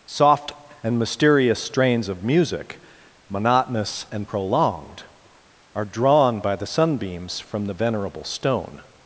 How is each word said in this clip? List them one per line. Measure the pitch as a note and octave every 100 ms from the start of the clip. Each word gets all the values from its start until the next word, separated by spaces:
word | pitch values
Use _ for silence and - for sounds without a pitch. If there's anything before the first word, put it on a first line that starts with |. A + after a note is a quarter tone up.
Soft | - - D3 C#3+ - - - -
and | A2+ A#2+
mysterious | A2+ - D3+ C#3+ B2 G#2+
strains | - - C3 A#2+ G2
of | F2+
music, | G#2+ D#3+ D3 E2 - - - - - _ _
monotonous | G2 A2+ B2+ C3 A#2 G2+ - -
and | G#2+
prolonged, | G2+ G#2 F#2+ C3 D3 E2 C#2+ - - _ _ _ _ _ _
are | -
drawn | G#2+ G2+ C3 D3+ C3 A2
by | G2+ G2
the |
sunbeams | G2+ - D#3+ C3+ G2 F2 F2+ -
from | - G#2+ G2+
the |
venerable | F2+ A2+ A2 G2 D#2
stone. | - - C#3 A#2 - C#2+ - -